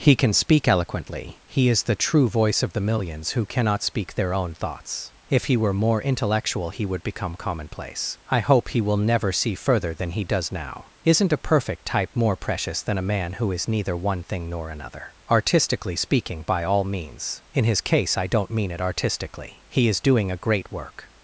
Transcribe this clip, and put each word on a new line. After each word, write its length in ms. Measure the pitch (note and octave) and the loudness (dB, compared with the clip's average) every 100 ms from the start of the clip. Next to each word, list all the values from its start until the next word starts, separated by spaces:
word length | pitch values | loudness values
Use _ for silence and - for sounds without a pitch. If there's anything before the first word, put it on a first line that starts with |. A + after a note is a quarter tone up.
He 140 | - | 6
can 180 | C3+ B2 | 6 4
speak 340 | G2 - D3+ - | 2 4 4 4
eloquently; 760 | F#2+ F2 - - D#2+ - - | 2 2 -6 -6 -10 -10 -16
he 240 | - - B2+ | -6 0 2
is 140 | A#2 | 2
the 200 | - A2 | 0 -2
true 240 | - D#3 B2 | 2 4 4
voice 360 | A2+ A2 - | 4 2 2
of 100 | A2+ | -2
the 80 | A2 | -2
millions 520 | G2+ A2+ F2+ D2+ D#2 | 0 0 -2 -6 -4
who 120 | B2+ | -2
cannot 380 | G#2 - A2 G#2 | -2 0 0 0
speak 320 | - - F#2+ | -2 -4 -4
their 180 | - F#2 | -2 0
own 220 | F#2+ F2+ | 0 -2
thoughts. 560 | E2 E2 C#2+ - - - - - | -4 -6 -6 -10 -10 -12 -20 0
If 200 | C3 - | 0 2
he 100 | B2 | 2
were 280 | G#2+ G2 A2+ | 2 2 2
more 160 | A2 | 2
intellectual 680 | C#3 C3 G#2+ G#2+ - G#2 E2+ | 0 -2 0 0 -2 -4 -6
he 160 | - G2+ | -4 -4
would 180 | F#2 | -2
become 320 | - - F#2 E2+ | -4 -6 -6 -4
commonplace; 800 | - E2 D2+ - C#2+ - - - - | -6 -6 -8 -10 -10 -8 -8 -10 -2
I 80 | B2 | -2
hope 300 | G#2+ C3 - | 4 4 4
he 100 | B2 | -2
will 160 | G#2 G#2 | 2 2
never 380 | G#2 A#2 G2+ | 2 2 0
see 220 | - A#2 F#2 | -2 -2 -2
further 380 | - A#2 E2 | 0 2 0
than 180 | E2 F2 | -4 -4
he 120 | F#2 | -4
does 300 | F#2+ G2 E2+ | -2 -2 -2
now. 320 | F#2 C#2 - - _ | -6 -8 -12 -16 _
Isn't 300 | E3 D#3+ F#3+ | 2 4 4
a 120 | D#3 - | 0 2
perfect 380 | D3+ - F2 | 2 2 -6
type 320 | - A2+ F#2 A2+ | -2 -2 0 2
more 220 | A2+ F#2+ | 2 2
precious 440 | - F2 - F2+ | -2 -4 -4 -4
than 160 | - G2 | -2 -2
a 140 | F#2 | 0
man 220 | G#2 F2+ | -2 -2
who 180 | F#2+ A2 | -2 -2
is 160 | F2+ - | -2 0
neither 260 | A2 G2 | 0 0
one 300 | F2 F#2+ F#2 | -2 0 -2
thing 240 | - F#2 E2+ | -4 -6 -4
nor 220 | E2+ D#2+ | -6 -6
another?' 460 | D2+ - - - - - | -10 -12 -12 -16 -18 2
'Artistically 680 | A2+ - E3+ - A2+ - E2+ | 2 4 2 2 -2 -2 -4
speaking, 460 | - C3+ - E2 | 0 0 0 -8
by 200 | D2+ F2+ | -2 0
all 220 | E2+ G2+ F#2+ | 2 0 0
means.' 560 | G2 D2+ A#1 - - - | -4 -6 -10 -10 -10 -4
'In 120 | C#3 A2+ | 0 2
his 160 | G2+ | 0
case 340 | - D#3 F#2 - | 2 2 2 -2
I 100 | F#2 | 0
don't 320 | A2+ G2 A2+ | 0 0 -2
mean 140 | G2 | -2
it 80 | E2+ | -2
artistically. 840 | F#2 - A#2 - F#2 - - - - | -2 -2 -2 -4 -8 -10 -16 -18 -4
He 220 | - A#2 | 2 2
is 100 | G2 | 4
doing 320 | C3+ B2 G2 | 4 4 2
a 80 | F#2 | -2
great 320 | A2+ G#2 - | 0 0 -2
work. 380 | F#2 C#2 - - - | -10 -10 -16 -20 -20